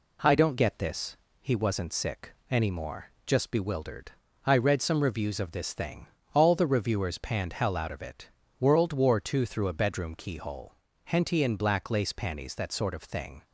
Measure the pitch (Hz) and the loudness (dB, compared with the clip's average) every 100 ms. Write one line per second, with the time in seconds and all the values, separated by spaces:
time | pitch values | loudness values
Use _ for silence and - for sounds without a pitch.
0 | _ _ 143 143 160 123 113 - 85 - | _ _ 6 8 6 4 2 2 -6 -4
1 | - - _ _ - 113 104 98 85 - | -10 -12 _ _ -2 0 0 0 -4 -4
2 | - - - - _ 123 107 87 78 - | -4 -6 -14 -20 _ 0 0 -2 -6 -8
3 | - _ - 131 - 113 95 85 76 - | -14 _ -2 0 0 -2 -2 -4 -6 -12
4 | - _ _ _ - 135 131 143 - 156 | -16 _ _ _ 2 2 4 2 2 0
5 | 143 107 104 101 90 87 85 - 78 76 | 0 0 -4 -2 -6 -6 -6 -6 -8 -8
6 | - _ _ 143 160 170 160 131 107 104 | -18 _ _ 4 4 4 2 2 2 0
7 | 92 - - 110 90 - 117 87 80 71 | 0 -4 -4 -2 -2 -2 0 0 -4 -8
8 | 64 - - _ _ _ 131 156 170 139 | -12 -14 -20 _ _ _ 4 4 2 2
9 | 131 110 - 139 120 - 95 85 104 92 | 4 2 0 0 0 0 -2 0 0 0
10 | 82 80 - 78 76 67 58 _ _ _ | -6 -6 -10 -8 -8 -10 -12 _ _ _
11 | - 170 170 170 131 101 104 98 - 110 | -2 0 2 0 0 2 2 0 0 0
12 | 98 - 95 76 65 - 90 - 104 82 | 0 -4 -6 -6 -8 -8 -6 -2 -4 -4
13 | - 92 80 73 _ | -8 -8 -8 -14 _